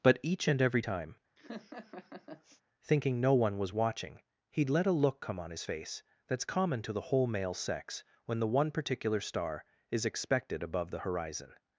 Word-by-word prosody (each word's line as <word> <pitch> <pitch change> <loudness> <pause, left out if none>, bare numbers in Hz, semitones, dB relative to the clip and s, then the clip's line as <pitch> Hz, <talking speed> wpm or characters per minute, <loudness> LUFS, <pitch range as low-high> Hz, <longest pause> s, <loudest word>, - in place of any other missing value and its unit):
But 130 0 +9
each 180 +5 0
and 145 -3 +5
every 125 -2 +5
time, 90 -8 -4 1.6
thinking 135 -5 +2
no 135 +1 +6
one 105 -5 +4
was 95 -2 -2
watching, 115 +1 -1 0.3
he'd 145 -3 +1
let 170 +6 +4
a 190 - +5
look 140 -4 +3
come 90 - -5
on 85 0 -9
his 80 - -6
face - - -6 0.2
that's 130 -1 -1
common 180 -11 0
to 110 - -4
the 100 -2 -5
whole 130 -1 +4
male 95 -6 -2
sex - - -4 0.2
when 115 -1 -2
the 110 - +2
one 140 +7 +3
particular 125 -8 0
star - - -4 0.3
is - - 0
expected - - 0
above 85 +1 -3
the - - -5
horizon. 85 -4 -4
120 Hz, 180 wpm, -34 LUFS, 95-135 Hz, 1.6 s, But